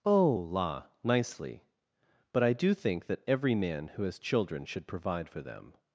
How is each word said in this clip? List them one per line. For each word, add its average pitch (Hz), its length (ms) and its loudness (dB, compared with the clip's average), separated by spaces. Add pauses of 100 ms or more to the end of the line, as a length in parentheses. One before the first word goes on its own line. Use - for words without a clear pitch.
"Oh, 196 300 4
la! 87 540 -2 (180)
nicely; 117 640 0 (680)
but 123 100 4
I 120 120 4
do 185 200 2
think 90 340 -2
that 95 200 -4
every 131 260 2
man 82 360 -2
who 101 140 -8
has 92 140 -6
children 82 460 -2
should - 240 -10
provide 87 420 -6
for - 140 -12
them." 57 360 -16 (180)